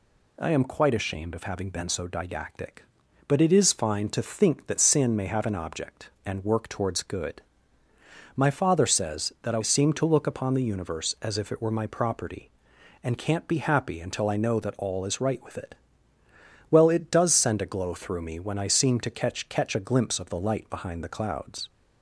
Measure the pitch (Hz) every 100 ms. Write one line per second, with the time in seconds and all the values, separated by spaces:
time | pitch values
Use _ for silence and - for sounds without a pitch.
0 | _ _ _ - 156 147 127 - 151 113
1 | - - 82 87 - 90 95 85 87 -
2 | 87 85 87 78 80 - - - _ _
3 | _ _ - 143 160 190 185 - 110 104
4 | 104 - - - 196 - - 104 - 151
5 | 127 107 95 110 113 98 80 - - _
6 | - _ 101 98 98 110 - - 98 87
7 | - 98 73 - _ _ _ _ _ _
8 | - - - - 139 - 185 175 120 -
9 | 82 78 - - 117 113 107 - 143 147
10 | 160 151 147 - 131 131 123 98 90 80
11 | - - 110 107 98 117 110 110 107 -
12 | 117 - 87 - - _ _ _ - -
13 | 127 120 - 165 - 143 135 147 - 82
14 | 87 - 104 104 113 113 101 - 98 92
15 | 98 - 131 127 - - - - _ _
16 | _ _ _ - - - _ 160 160 170
17 | 165 165 175 - 123 107 95 98 90 85
18 | - 87 82 80 98 101 98 - 135 120
19 | 117 - 123 - - - - 110 95 127
20 | 110 - 90 87 104 107 - - 95 85
21 | - - 107 73 - - - _ _ _